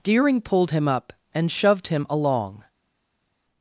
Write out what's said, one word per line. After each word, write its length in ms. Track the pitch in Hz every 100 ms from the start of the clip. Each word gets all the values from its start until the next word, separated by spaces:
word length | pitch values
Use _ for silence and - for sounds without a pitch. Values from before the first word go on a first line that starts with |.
Deering 380 | - 226 285 254
pulled 300 | - 190 180
him 160 | 156 147
up 260 | 127 - - _
and 200 | 156 165
shoved 380 | - 202 202 -
him 180 | 156 143
along. 540 | 147 143 127 98 104 _ _ _ _ _ _ _ _ _ _